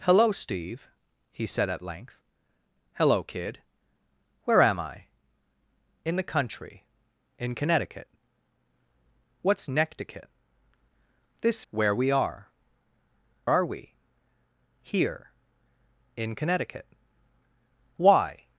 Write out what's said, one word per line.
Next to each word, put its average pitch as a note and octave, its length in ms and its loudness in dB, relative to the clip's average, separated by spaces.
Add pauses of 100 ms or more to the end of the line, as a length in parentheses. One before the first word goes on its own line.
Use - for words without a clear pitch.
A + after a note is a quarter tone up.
"Hello, G#3 260 6
Steve," F#2 580 -8 (420)
he - 140 -6
said G#2 240 -2
at F2 140 -6
length. F2 400 -14 (720)
"Hello, B2+ 260 2
kid." F#2 400 -10 (840)
"Where A#3 140 4
am G#2+ 200 4
I?" D#2 260 -10 (1000)
"In E3+ 120 -4
the F3+ 160 -6
country. - 540 -6 (520)
In B2 160 -4
Connecticut." D3 560 -2 (1300)
"What's G3+ 240 0
'Necticut?" - 600 -4 (1120)
"This. - 300 0
Where G#2 240 2
we C3 160 2
are." A2 400 -2 (1000)
"Are F3 160 4
we?" G2 300 -10 (840)
"Here. - 520 -4 (840)
In A2+ 180 -4
Connecticut." D#3 540 -4 (1120)
"Why?" D#3 480 4 (140)